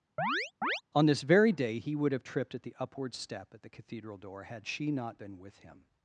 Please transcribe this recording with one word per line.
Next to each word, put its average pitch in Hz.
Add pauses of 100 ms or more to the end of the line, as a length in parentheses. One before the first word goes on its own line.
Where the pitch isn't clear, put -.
(960)
On 151
this 143
very 196
day 117
he 147
would 147
have 127
tripped -
at 123
the 120
upward 131
step -
at 110
the -
cathedral 110
door 98
had 104
she 147
not 120
been 101
with 95
him. 69 (200)